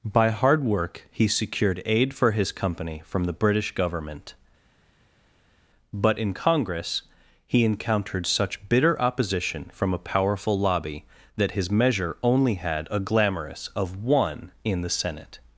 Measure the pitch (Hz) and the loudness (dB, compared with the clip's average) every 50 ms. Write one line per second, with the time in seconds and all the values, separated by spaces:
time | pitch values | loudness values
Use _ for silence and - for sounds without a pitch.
0 | - 107 98 113 113 113 110 104 131 135 151 156 139 113 104 90 85 85 - - | -8 2 4 4 4 4 2 2 2 2 4 4 2 0 0 0 0 -4 -6 -16
1 | - - _ - 110 107 - - 110 104 - - 110 98 90 92 - - 110 113 | -20 -18 _ 2 2 2 2 -2 -2 -4 -2 0 0 0 0 -2 -2 0 2 2
2 | 127 135 135 - 131 117 104 110 98 - - - - 92 85 - 82 82 78 78 | 2 0 0 2 2 2 2 2 -2 -2 -2 -2 -2 -2 -2 -2 -6 -6 -8 -10
3 | - - - 95 90 87 82 - 110 104 104 107 104 - - - 92 85 85 82 | -10 -4 -2 -2 0 0 0 0 0 2 2 0 -2 -4 -2 -2 -2 -2 -2 -6
4 | 78 76 73 73 - - - _ _ _ _ _ _ _ _ _ _ _ _ _ | -6 -8 -10 -12 -14 -18 -20 _ _ _ _ _ _ _ _ _ _ _ _ _
5 | _ _ _ _ _ _ _ _ _ _ _ _ _ _ _ _ _ _ - 101 | _ _ _ _ _ _ _ _ _ _ _ _ _ _ _ _ _ _ -4 0
6 | 101 110 110 - 113 101 92 - - 165 165 156 117 92 87 82 - - - - | 2 2 2 2 -2 -4 -4 0 0 2 2 2 0 -2 -4 -6 -6 -6 -8 -8
7 | - _ _ _ _ _ _ _ _ _ - 123 117 110 107 107 - 117 110 104 | -10 _ _ _ _ _ _ _ _ _ 2 4 4 4 2 0 0 0 0 0
8 | 98 - - 92 87 - - - 101 95 - - - - 117 127 139 165 160 - | 0 -2 -4 -4 -2 -2 0 0 0 -2 -2 -12 -2 2 2 4 4 4 2 2
9 | 123 123 - - 110 95 98 90 - - - 76 - - - - 101 95 92 87 | 0 0 0 0 -2 0 -2 -2 -2 -4 -6 -8 -10 -12 -4 -2 0 0 0 -2
10 | - - - 98 95 101 104 95 - 110 104 98 98 98 90 85 78 80 76 73 | -4 -2 0 2 2 2 0 0 0 -2 0 2 2 2 0 0 -2 -6 -10 -10
11 | - _ - - - - _ - 104 92 - 101 90 85 101 107 120 131 117 98 | -14 _ -20 -20 -20 -12 _ 0 0 0 2 -2 -2 2 2 4 4 4 2 0
12 | 90 82 73 - - 120 127 135 135 127 104 87 80 85 78 76 80 - - 101 | -2 -4 -4 -2 0 2 2 4 2 2 0 -2 -2 -4 -4 -4 -4 -4 -4 -4
13 | 98 - 107 110 107 101 95 85 76 73 - - - - - 107 98 87 92 98 | -2 2 2 4 4 2 0 -2 -6 -8 -10 -12 -14 -8 -4 -4 -4 -4 -4 -6
14 | 107 123 143 139 107 80 76 - - 92 _ _ _ 110 95 87 87 87 - - | 0 0 2 2 2 0 -4 -8 -12 -16 _ _ _ -2 -2 -2 -2 -4 -4 -4
15 | - 85 78 76 76 - - - - - _ | -4 -6 -6 -8 -14 -18 -20 -20 -20 -20 _